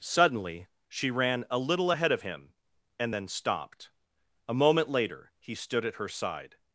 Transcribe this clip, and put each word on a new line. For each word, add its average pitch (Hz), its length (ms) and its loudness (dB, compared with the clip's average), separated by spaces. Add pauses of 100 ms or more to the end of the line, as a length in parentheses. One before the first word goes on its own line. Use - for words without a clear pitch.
Suddenly 101 640 2 (220)
she - 220 -2
ran 123 400 0
a 127 80 2
little 175 320 0
ahead 160 200 2
of 117 140 2
him, 73 320 -10 (460)
and 117 160 -2
then 98 160 -6
stopped. - 640 -4 (540)
A 113 80 -4
moment 151 360 4
later 107 500 -2
he - 160 -10
stood 117 300 -2
at 110 100 -4
her 101 140 -6
side. 78 480 -8 (160)